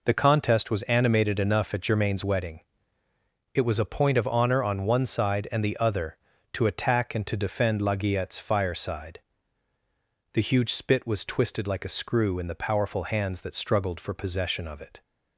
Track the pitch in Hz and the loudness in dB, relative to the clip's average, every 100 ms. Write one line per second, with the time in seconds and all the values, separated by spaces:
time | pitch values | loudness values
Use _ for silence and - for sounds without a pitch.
0 | - - 143 151 - 113 - 104 - 120 | 0 2 4 4 4 2 2 -2 2 2
1 | 123 113 104 101 101 107 104 98 - 107 | 4 4 2 2 2 2 0 -4 0 2
2 | 104 98 98 95 87 80 _ _ _ _ | 2 0 0 0 -2 -12 _ _ _ _
3 | _ _ _ _ _ - 120 110 107 - | _ _ _ _ _ 0 2 0 0 0
4 | 143 123 113 117 120 131 107 98 98 123 | 2 2 2 0 2 2 0 -2 0 2
5 | 131 - 104 101 104 113 104 - 113 98 | 2 0 0 0 -2 -2 -2 0 0 0
6 | 80 - _ _ _ - 110 - - 123 | -6 -10 _ _ _ 0 0 0 0 0
7 | - 110 101 104 98 - 117 107 101 101 | 0 -6 -4 -4 -4 0 0 2 0 0
8 | 101 98 92 - - 104 95 85 - 78 | 0 -2 -2 -6 -2 -2 0 -2 -4 -6
9 | 80 - _ _ _ _ _ _ _ _ | -10 -18 _ _ _ _ _ _ _ _
10 | _ _ _ - - 127 117 - - 131 | _ _ _ -2 2 2 2 -2 2 0
11 | - 104 - - 117 - 101 95 95 - | 2 -2 -2 0 0 0 -4 -4 -2 -4
12 | - 117 107 90 87 82 - 107 101 98 | 0 0 2 0 -4 -6 -2 0 0 -4
13 | 85 110 98 92 90 - - 107 92 85 | -2 -2 -2 -4 -4 -4 0 0 0 -6
14 | - 95 95 90 90 - 82 76 78 - | -8 -6 -4 -2 -2 -4 -6 -12 -16 -20
15 | _ _ _ | _ _ _